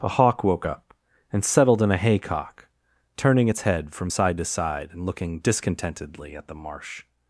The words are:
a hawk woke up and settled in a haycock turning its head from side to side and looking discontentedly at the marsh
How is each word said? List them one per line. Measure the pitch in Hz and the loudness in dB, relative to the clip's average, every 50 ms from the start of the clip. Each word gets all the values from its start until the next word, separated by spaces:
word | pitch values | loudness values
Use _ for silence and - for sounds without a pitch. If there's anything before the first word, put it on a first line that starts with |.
| - | -2
a | |
hawk | 98 - - 127 123 117 - - | 0 4 4 4 4 4 2 0
woke | 98 90 82 - | 0 0 0 -2
up | 80 69 - _ _ _ _ _ _ _ _ _ _ | -6 -6 -8 _ _ _ _ _ _ _ _ _ _
and | - 101 101 | -4 -4 -2
settled | - - 151 139 127 117 104 | 2 4 4 6 6 6 4
in | 110 101 | 4 2
a | 98 | 2
haycock | 87 95 113 107 95 - - 85 78 73 - _ - - _ _ _ _ _ _ _ _ _ _ | 2 4 2 2 2 0 -4 -6 -6 -6 -10 _ -20 -20 _ _ _ _ _ _ _ _ _ _
turning | - - 139 131 127 120 113 | 0 2 4 4 6 4 2
its | 107 - | 0 0
head | - 107 90 80 76 76 | 0 0 0 0 -4 -8
from | - - 92 90 | -8 -8 -6 -4
side | - - 98 92 87 82 | 0 2 2 2 2 -2
to | 82 | -4
side | - - - 85 80 76 73 76 78 | -4 -4 -4 -4 -4 -4 -6 -8 -12
and | - 85 90 | -10 -6 -6
looking | 92 87 - 92 85 82 80 | -6 -6 -6 -6 -6 -6 -2
discontentedly | - 120 113 - - 101 87 - - 85 76 - - 73 76 73 73 73 73 | 0 0 0 0 -2 -4 -4 -2 -6 -8 -8 -10 -14 -14 -14 -16 -16 -14 -14
at | 76 - - | -16 -14 -14
the | 78 | -16
marsh | 76 78 76 73 73 - - - - - _ _ _ _ | -14 -12 -14 -14 -14 -14 -16 -16 -18 -20 _ _ _ _